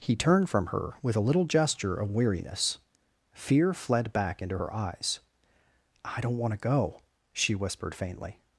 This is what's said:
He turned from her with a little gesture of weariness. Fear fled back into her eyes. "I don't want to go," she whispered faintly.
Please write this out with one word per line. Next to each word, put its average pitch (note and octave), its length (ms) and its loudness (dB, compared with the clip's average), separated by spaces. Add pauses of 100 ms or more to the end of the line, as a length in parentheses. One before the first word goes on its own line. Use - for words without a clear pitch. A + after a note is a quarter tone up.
He A#2+ 140 2
turned F3+ 340 4
from G2 180 2
her - 360 -4
with A#2+ 120 0
a A2 60 2
little D#3 240 2
gesture D3+ 500 0
of G#2 140 -2
weariness. G2+ 720 0 (520)
Fear E3+ 440 2
fled A#2 360 0
back F#2+ 300 0
into F#2 160 -4
her F2+ 180 -4
eyes. G#2 460 -4 (840)
"I - 160 -6
don't B2 180 -2
want A#2 140 0
to G#2 40 -2
go," A#2+ 440 0 (320)
she - 220 0
whispered G2 420 -4
faintly. F2+ 460 -8 (180)